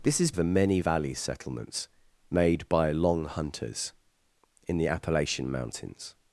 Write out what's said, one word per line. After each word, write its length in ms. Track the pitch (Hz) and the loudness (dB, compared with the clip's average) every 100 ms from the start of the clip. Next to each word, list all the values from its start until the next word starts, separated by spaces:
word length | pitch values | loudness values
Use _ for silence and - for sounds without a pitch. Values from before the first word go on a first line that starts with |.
This 160 | - 147 | 0 2
is 120 | 170 - | 0 2
the 80 | |
many 360 | 85 95 98 92 | 2 4 4 4
valley 380 | 82 82 71 | 2 0 -2
settlements 720 | 65 - 65 - 60 55 - - _ _ _ _ | -6 -8 -8 -8 -10 -8 -10 -12 _ _ _ _
made 400 | 87 85 82 - | 2 4 2 2
by 220 | 82 80 | 2 4
"Long 340 | 78 87 85 | 2 2 2
Hunters" 680 | 76 - 76 - 57 - - _ _ _ _ _ _ _ - | -2 -4 -6 -6 -8 -8 -10 _ _ _ _ _ _ _ -4
in 100 | 85 | 0
the 100 | 80 | 0
Appalachian 640 | 85 - 80 71 - 65 | 0 0 0 0 -4 -4
Mountains. 640 | 65 58 - 50 - - _ _ | -4 -6 -8 -14 -14 -18 _ _